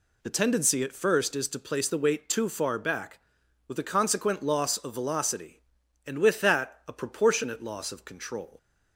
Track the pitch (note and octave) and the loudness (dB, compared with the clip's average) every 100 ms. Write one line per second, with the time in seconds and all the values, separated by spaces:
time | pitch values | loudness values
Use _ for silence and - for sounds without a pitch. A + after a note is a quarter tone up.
0 | _ _ A2+ - A3+ A3+ D3 C3+ C3 - | _ _ -6 2 2 4 2 2 -2 -2
1 | F#3+ D#3 C3 C#3 C3 C3 - C#3+ - D#3+ | 2 4 2 -4 -4 -8 -4 -2 0 2
2 | D3 D3+ _ - A3 - C#3+ A2+ D3 C3+ | 2 2 _ 0 0 0 0 0 -2 -4
3 | G2 - _ _ _ _ - C3+ - G3 | -6 -18 _ _ _ _ -8 -8 0 0
4 | G#3+ - G#3 F#3+ C#3 D3 C#3+ - C3+ A#2 | 2 2 0 0 0 0 0 -2 -4 -4
5 | B2+ D#3 C#3+ G2+ D#2+ _ _ _ _ _ | -2 0 -2 -4 -10 _ _ _ _ _
6 | - C#3 G#3+ G#3+ G3+ D3+ C3 - - - | -10 2 4 4 4 4 0 -10 -16 -10
7 | B2 - A3 - B2+ A2+ A2+ G#2 - G2 | -10 2 4 4 -4 -6 -8 -6 -8 -10
8 | - F#2 - A2+ E2+ - _ _ _ | -16 -14 -10 -8 -10 -18 _ _ _